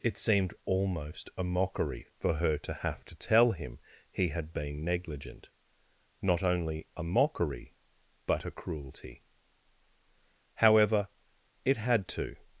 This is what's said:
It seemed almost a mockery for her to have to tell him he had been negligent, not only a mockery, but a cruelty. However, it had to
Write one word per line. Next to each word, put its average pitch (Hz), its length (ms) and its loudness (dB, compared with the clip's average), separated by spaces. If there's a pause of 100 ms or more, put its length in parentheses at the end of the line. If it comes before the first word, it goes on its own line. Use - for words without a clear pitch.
It - 160 0
seemed 98 380 4 (100)
almost 92 720 -2
a 92 60 -2
mockery 90 640 0 (120)
for 87 160 2
her 78 240 2
to - 140 -6
have - 320 -4
to - 100 -12
tell 113 360 4
him 71 260 -6 (340)
he 92 180 0
had 78 220 -4
been 73 320 -4
negligent, 76 680 -6 (720)
not 92 180 2
only 85 460 0 (100)
a 85 60 -4
mockery, 82 720 0 (500)
but 78 180 0
a 85 80 -6
cruelty. 69 720 -8 (1500)
However, 107 340 4 (560)
it 131 140 2
had 110 300 0 (100)
to 65 240 -6 (180)